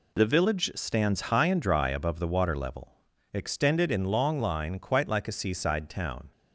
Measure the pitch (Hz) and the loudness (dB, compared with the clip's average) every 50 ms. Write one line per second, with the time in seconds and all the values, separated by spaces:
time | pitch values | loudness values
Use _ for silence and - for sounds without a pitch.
0 | _ _ _ 98 110 110 135 165 180 214 214 180 - - - - - - - 110 | _ _ _ 2 4 4 6 4 4 4 2 0 -4 -6 -6 -10 -6 -2 0 2
1 | 107 104 101 - - - 113 120 151 175 190 175 120 98 82 76 69 65 67 71 | 2 2 2 0 0 0 2 2 2 2 0 0 2 2 2 2 2 0 -2 -2
2 | 78 85 85 82 85 85 87 92 92 85 76 69 67 65 64 67 - - _ _ | -2 -2 -2 -2 -2 0 2 2 2 2 0 -2 -4 -6 -6 -10 -16 -16 _ _
3 | _ _ _ _ _ _ - 101 - - - - 147 143 156 165 175 - 120 95 | _ _ _ _ _ _ -8 -8 -6 -6 -4 2 2 2 4 2 2 2 0 0
4 | 95 95 101 113 131 151 156 143 117 95 80 78 76 80 92 92 - - 135 135 | 0 0 0 2 0 0 0 0 -2 -2 -2 -2 -2 -4 -6 -8 -4 0 0 0
5 | 147 - 107 104 - - - - - 98 90 - - 85 78 78 78 - - 98 | 2 2 -2 -2 -2 -4 -8 -6 -4 -4 -4 -2 0 0 0 0 -4 -6 -6 -6
6 | 90 73 62 65 67 67 _ _ _ _ | -4 -4 -6 -8 -12 -18 _ _ _ _